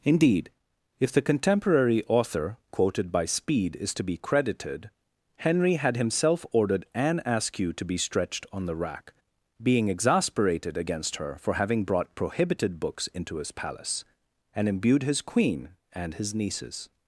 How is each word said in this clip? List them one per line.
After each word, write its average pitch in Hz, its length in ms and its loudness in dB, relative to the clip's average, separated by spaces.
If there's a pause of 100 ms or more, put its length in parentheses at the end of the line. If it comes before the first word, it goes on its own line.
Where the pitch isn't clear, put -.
Indeed, 143 480 4 (480)
if 127 120 0
the 143 100 4
contemporary 147 840 4
author, 113 500 0 (140)
quoted 95 400 0
by 85 140 0
Speed, 92 500 0
is - 200 -6
to - 80 -4
be 90 140 -2
credited, 104 720 -4 (480)
Henry 180 380 2
had 135 220 0
himself 156 540 0
ordered 98 420 4
Anne 156 320 0
Askew 107 480 -2
to 95 120 -6
be 87 120 -2
stretched - 540 -2
on 95 140 -6
the 85 100 -4
rack, 80 380 -8 (480)
being 117 280 4
exasperated 95 880 2
against 85 400 -4
her 73 220 -6
for 98 160 -2
having 104 280 0
brought 90 320 -2
prohibited 104 640 -2
books 78 280 -6
into 87 300 -8
his 73 140 -8
palace, - 520 -8 (520)
and 104 120 0
imbued 113 360 2
his 143 180 -2
queen, 98 480 -2 (240)
and 85 220 -6
his 104 200 -6
nieces. - 540 -6 (180)